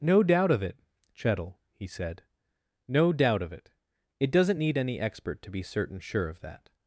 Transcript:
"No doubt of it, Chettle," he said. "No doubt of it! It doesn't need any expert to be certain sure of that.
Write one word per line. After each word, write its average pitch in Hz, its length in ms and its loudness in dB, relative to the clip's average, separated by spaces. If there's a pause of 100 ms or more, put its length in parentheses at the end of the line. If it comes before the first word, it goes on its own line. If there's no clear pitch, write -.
"No 185 200 6
doubt 175 260 4
of 113 140 2
it, - 160 -8 (340)
Chettle," 92 460 -4 (120)
he - 140 -12
said. 87 380 -10 (640)
"No 156 240 4
doubt 123 300 2
of 85 100 -6
it! - 200 -18 (460)
It 135 140 0
doesn't 180 260 4
need 156 200 0
any 127 220 -2
expert - 420 -6
to - 80 -14
be 95 140 -6
certain 95 340 -4
sure 90 300 -4
of 82 120 -12
that. - 300 -16 (160)